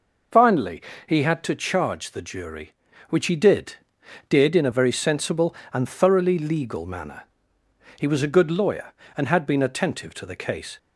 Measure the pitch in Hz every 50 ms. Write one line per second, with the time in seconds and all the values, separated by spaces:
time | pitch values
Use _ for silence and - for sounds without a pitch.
0 | _ _ _ _ _ _ - 226 247 233 208 151 104 87 82 - - - - -
1 | - - 160 156 135 156 165 160 - - 156 117 - - - 185 160 120 92 82
2 | - - - 104 87 - - 95 87 80 80 78 78 - _ _ _ _ _ -
3 | - _ 165 160 - - 180 151 214 202 165 92 - - - - _ _ _ _
4 | _ - - - _ _ - 143 139 156 165 175 147 127 107 127 127 127 120 -
5 | - 165 151 143 - - 175 160 165 170 - - - - - 127 127 - - -
6 | 185 185 190 185 180 180 180 170 151 151 160 156 135 110 104 82 82 90 90 87
7 | 78 76 69 - - _ _ _ _ _ _ _ _ _ _ _ _ - - -
8 | - 143 151 131 139 147 143 180 175 151 170 185 208 165 92 - - - _ _
9 | - - - - 143 117 160 180 147 147 147 139 135 131 - - 151 135 117 -
10 | - 82 - - - 92 92 - - - 104 82 - - - - _ _ _